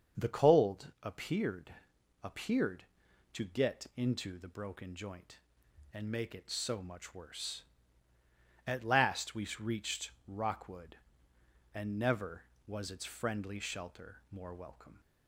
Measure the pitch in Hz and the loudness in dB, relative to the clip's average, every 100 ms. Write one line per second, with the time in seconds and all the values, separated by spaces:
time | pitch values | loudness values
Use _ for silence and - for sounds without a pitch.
0 | _ - 120 - 143 165 104 98 - _ | _ -2 -2 8 10 12 8 0 -14 _
1 | 107 - - 202 175 90 - - - _ | -8 -8 -2 0 0 -4 -12 -20 -20 _
2 | _ _ 98 - - 254 135 90 - _ | _ _ -10 -8 0 2 2 -2 -18 _
3 | _ - _ - 98 95 127 - - - | _ -20 _ -6 -4 4 2 2 -12 0
4 | 123 117 98 90 92 101 101 92 95 87 | 0 0 -4 -8 -10 -8 -8 -8 -10 -8
5 | 104 90 - - _ _ _ - - 107 | -10 -10 -16 -20 _ _ _ -20 -12 -6
6 | 107 117 113 98 - - - 110 90 90 | -2 -2 -2 -6 -6 -4 -2 -2 -4 -12
7 | - 95 80 - - - - _ _ _ | -12 -14 -12 -8 -6 -8 -14 _ _ _
8 | _ _ _ _ - - - 127 113 131 | _ _ _ _ -20 -10 -4 -2 6 8
9 | 117 - - 113 101 - 110 113 - - | 8 4 -4 -4 -4 -4 -2 -2 -2 -6
10 | - - - 98 110 104 - 90 85 - | -8 -12 -10 -2 -2 -2 -8 -14 -14 -20
11 | - _ - _ - - _ 107 104 104 | -20 _ -20 _ -20 -20 _ -4 -2 2
12 | 123 113 92 85 - _ - 104 95 95 | 4 4 -2 -10 -16 _ -8 -6 -6 -6
13 | - - 117 107 95 101 - 98 87 - | -10 -2 0 0 -4 -6 -6 -6 -8 -12
14 | 104 104 _ 98 90 90 85 - - - | -18 -18 _ -10 -10 -10 -12 -14 -20 -20
15 | _ _ | _ _